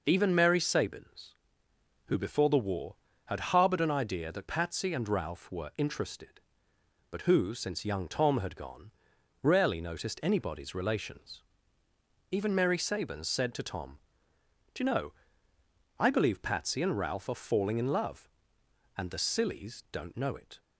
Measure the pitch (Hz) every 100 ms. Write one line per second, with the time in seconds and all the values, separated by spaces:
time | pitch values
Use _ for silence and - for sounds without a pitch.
0 | - 180 196 175 170 175 - 165 107 -
1 | - - - _ _ _ _ _ _ _
2 | - 107 95 - 147 147 98 85 76 -
3 | _ _ - 101 - 180 185 180 160 143
4 | 113 90 80 101 - 160 170 - 190 147
5 | 104 98 80 87 - 90 76 - 147 -
6 | 98 - - - _ _ _ _ _ _
7 | _ - - 175 92 120 - 90 104 101
8 | 90 - 151 135 95 80 67 64 95 _
9 | _ _ _ _ 139 185 165 85 85 82
10 | 113 - 165 208 87 76 69 92 95 110
11 | - 62 - - _ _ _ _ _ _
12 | _ _ _ 202 214 190 180 180 - 208
13 | 160 73 80 - 123 - - 90 69 67
14 | _ _ _ _ _ _ _ - 254 170
15 | 76 _ _ _ _ _ _ _ _ _
16 | 233 165 139 98 - 98 - - 180 110
17 | 82 95 - 123 - 113 98 113 123 175
18 | 135 71 - _ _ _ _ _ _ -
19 | 92 90 - - 226 - 101 - _ 160
20 | 85 110 135 - - - _